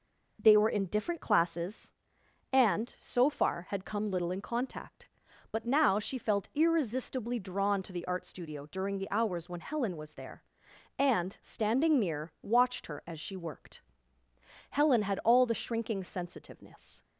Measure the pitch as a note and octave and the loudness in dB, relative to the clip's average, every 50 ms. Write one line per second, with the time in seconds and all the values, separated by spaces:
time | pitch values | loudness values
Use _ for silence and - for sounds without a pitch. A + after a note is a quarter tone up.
0 | _ _ _ _ _ _ _ - - A3 G#3 G#3 G#3 G#3+ - G#3 G3 E3+ - G#3+ | _ _ _ _ _ _ _ 4 6 6 6 6 4 2 0 0 -2 0 -2 -2
1 | - - E4+ E4 - - G#3+ F3 E3+ - - F3+ E3+ F#3+ A3 - - - _ _ | -2 -2 -6 -6 0 2 4 4 4 2 -2 -4 -4 -4 -6 -8 -10 -12 _ _
2 | _ _ _ _ _ _ _ _ _ _ - C4+ B3 G3+ F3 F3 A#3+ - - - | _ _ _ _ _ _ _ _ _ _ 2 4 4 4 2 0 -4 -6 -10 -14
3 | - - - A#3+ B3 D4+ - - G3+ C#3+ - D#3 F3+ - G#3 F#3+ - - - G#3 | -10 -2 2 4 4 4 4 2 0 0 0 -4 -6 -6 -6 -6 -4 -4 -4 -2
4 | G#3+ G#3 F#3 F3+ F3 E3+ F3+ G3 - - A#3 A#3+ C4 - - - - - _ _ | -2 0 0 0 0 0 -2 -4 -4 -2 -2 -2 -2 -2 -6 -10 -10 -12 _ _
5 | - _ _ _ _ _ - - - _ - A3+ A3 A#3 C4 D4+ D4+ G#3+ F#3+ G#3+ | -20 _ _ _ _ _ -20 -20 -12 _ -6 -4 -2 0 2 4 4 4 2 2
6 | - - C4 A#3+ - G#3+ G#3 G3+ - - _ C#4+ D#4+ E4+ E4 E4 C4+ G#3 G#3+ C4 | 0 -2 -6 -4 0 0 0 0 0 -4 _ 2 2 4 4 2 0 0 -2 -2
7 | B3+ - - B3+ G#3 A#3+ B3 A#3 F3+ F#3+ F3 G3 G3 G3+ G3+ F#3+ F#3 - F3 F3+ | -2 -2 -4 -4 -2 -2 -4 -4 -4 -4 -2 0 2 2 2 0 -2 -4 -6 -6
8 | - - F3+ F3+ - - - F#3+ E3+ D3+ D3+ C#3+ C#3 D3 - F#3+ F#3+ G3+ G3+ F#3+ | -2 -2 -4 -4 -4 -8 -8 -8 -8 -6 -6 -8 -8 -6 -6 -4 -2 -2 -2 -2
9 | F#3+ - - G#3+ A#3 G#3 F3+ F3 - - F3 E3+ - - D4 D#4 C4 G3 F3 D3+ | -2 -2 0 0 0 0 0 -4 -4 -6 -8 -8 -6 -4 -2 0 0 0 -2 -4
10 | D3+ D3 - - C3 A2 - - _ _ _ _ _ - - - - _ _ - | -8 -10 -8 -10 -10 -10 -10 -14 _ _ _ _ _ -20 -20 -20 -20 _ _ 0
11 | F#3 - A3 F3+ E3+ F#3+ - - _ - - - G#3+ G#3 A#3 C4 D#4 D#4+ D#4 C4 | 2 4 4 2 0 -2 -6 -10 _ -10 -4 0 0 2 4 4 4 6 4 4
12 | G#3 E3+ D#3 D3 D3+ - _ _ - G3 A3 A#3+ B3 B3 - - - - D3+ C#3+ | 4 2 0 -2 -4 -8 _ _ -4 2 4 4 4 4 0 -10 -8 -8 -8 -8
13 | _ - E3+ D#3 - - F#3+ F#3 E3 E3 C#3 - _ - - - _ _ _ _ | _ -8 -8 -8 -8 -8 -8 -6 -6 -6 -6 -8 _ -16 -16 -16 _ _ _ _
14 | _ _ _ _ _ _ _ _ _ - - - - _ - C#4 D4+ D#4 C4 A3 | _ _ _ _ _ _ _ _ _ -20 -20 -20 -20 _ 0 2 4 4 4 2
15 | G3+ G3 G3 F3+ - A3+ A#3+ B3+ B3+ G#3+ A3+ - - - A#3 A3+ A3 - G#3 G3 | 2 0 -2 0 4 4 6 6 6 4 0 -4 -2 -4 -4 -4 -2 -2 -4 -4
16 | F3+ - - F#3 F3 F3 - - - - A#2+ _ G2+ - D#3 - - - - - | -4 -4 -4 -4 -6 -6 -8 -12 -10 -14 -16 _ -16 -18 -14 -12 -10 -10 -10 -12
17 | _ _ _ | _ _ _